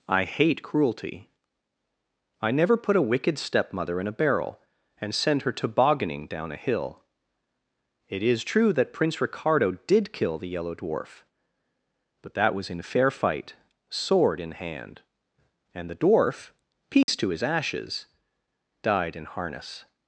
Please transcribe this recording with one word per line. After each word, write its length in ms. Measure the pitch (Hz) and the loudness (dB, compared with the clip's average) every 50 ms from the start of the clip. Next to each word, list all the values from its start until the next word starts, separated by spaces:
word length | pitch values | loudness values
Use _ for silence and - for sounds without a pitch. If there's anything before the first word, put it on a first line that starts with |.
| _ | _
I 180 | - 95 95 92 | 0 0 0 0
hate 380 | - - - 147 165 147 - - | -2 2 2 4 4 4 -2 -6
cruelty: 640 | - - 151 147 123 107 - - - - 90 104 _ _ _ _ _ _ _ _ _ _ _ _ _ _ _ _ _ _ _ _ _ _ _ | -4 0 2 2 2 0 -4 -8 -10 -10 -12 -18 _ _ _ _ _ _ _ _ _ _ _ _ _ _ _ _ _ _ _ _ _ _ _
I 80 | - 110 | -2 0
never 260 | 123 147 165 185 233 | 2 2 4 4 2
put 200 | 226 - - 196 | 2 2 2 2
a 60 | 190 143 | 4 4
wicked 340 | 107 117 135 - 175 151 | 4 2 2 2 -2 -2
stepmother 640 | - - - - 113 95 - - 95 85 85 87 90 | -2 -6 0 0 0 0 0 -4 -6 -4 -2 -2 -2
in 80 | 92 | -2
a 100 | 104 107 | -4 -2
barrel 420 | - 156 147 120 87 69 - - _ _ _ _ _ _ _ _ _ | 0 2 2 2 2 0 -4 -8 _ _ _ _ _ _ _ _ _
and 140 | 110 104 104 | -8 -4 -4
send 300 | - - 156 147 139 - | 0 2 2 2 2 2
her 80 | 135 | -2
tobogganing 760 | 110 - - 120 107 - 127 143 151 135 107 87 71 71 76 | -2 -2 -6 0 4 4 4 4 4 2 0 -4 -4 -6 -8
down 260 | - 95 80 80 82 | -8 -6 -6 -6 -6
a 40 | 73 | -8
hill. 480 | - - 139 117 92 69 65 - _ _ _ _ _ _ _ _ _ _ _ _ _ _ _ _ _ _ _ _ _ _ _ | -6 -2 -2 -2 -2 -2 -6 -10 _ _ _ _ _ _ _ _ _ _ _ _ _ _ _ _ _ _ _ _ _ _ _
It 140 | 104 95 104 | -6 0 2
is 200 | 123 123 113 - | 2 2 0 -2
true 300 | - - 220 233 220 165 | 0 2 4 4 4 4
that 200 | 127 120 - - | 2 0 0 0
Prince 280 | - 160 165 156 - | -2 -2 -2 0 -2
Ricardo 520 | 131 - - - - 156 160 147 113 95 92 - _ | -4 -4 -4 -2 0 2 4 4 2 2 0 -4 _
did 260 | - 180 220 208 - | 4 4 4 4 0
kill 260 | - - 113 90 80 | -4 -2 -2 -2 -2
the 120 | 78 87 90 | -4 -6 -6
Yellow 240 | 90 87 85 85 85 | -6 -4 -4 -4 -6
Dwarf; 480 | - - 82 76 65 - - - - _ _ _ _ _ _ _ _ _ _ _ _ _ _ _ _ _ _ _ _ | -6 -4 -4 -4 -4 -6 -8 -16 -20 _ _ _ _ _ _ _ _ _ _ _ _ _ _ _ _ _ _ _ _
but 120 | _ 98 _ | _ -8 _
that 200 | 101 104 107 - | 2 2 2 2
was 160 | 98 95 - | 0 -6 -6
in 100 | 92 85 | -8 -8
fair 300 | 85 - - 127 131 135 | -8 0 2 2 2 2
fight, 440 | - - - 95 78 69 - - - _ _ _ _ _ _ _ | 2 0 0 0 0 -2 -8 -12 -20 _ _ _ _ _ _ _
sword 500 | - - - - 190 185 151 104 82 78 | -8 -8 0 2 4 4 4 4 2 0
in 140 | 85 82 80 | -6 -10 -8
hand, 480 | - 90 82 80 67 57 50 58 - _ _ _ _ _ _ _ _ _ _ _ _ _ _ _ | -8 -8 -8 -8 -10 -12 -14 -18 -20 _ _ _ _ _ _ _ _ _ _ _ _ _ _ _
and 160 | 90 85 85 | -10 -10 -10
the 60 | 85 | -4
dwarf, 540 | - - 185 220 180 104 123 - - - - _ _ _ _ _ _ _ _ | 0 4 4 6 4 4 2 -2 -6 -18 -20 _ _ _ _ _ _ _ _
peace 280 | - 277 269 - - | 2 2 2 2 0
to 140 | - - 98 | -2 -2 -2
his 120 | 85 80 117 | -2 -2 -2
ashes! 640 | 135 165 165 139 - - 65 53 - - - - _ _ _ _ _ _ _ _ _ _ _ _ _ _ _ | -2 0 -2 -2 -2 -6 -6 -8 -8 -10 -12 -12 _ _ _ _ _ _ _ _ _ _ _ _ _ _ _
died 360 | - 110 104 95 87 82 78 | -2 0 0 0 0 -4 -6
in 80 | 82 78 | -10 -14
harness. 580 | - - 95 90 82 67 65 - - - - - _ _ _ _ | -10 -8 -8 -6 -6 -8 -10 -12 -14 -16 -18 -20 _ _ _ _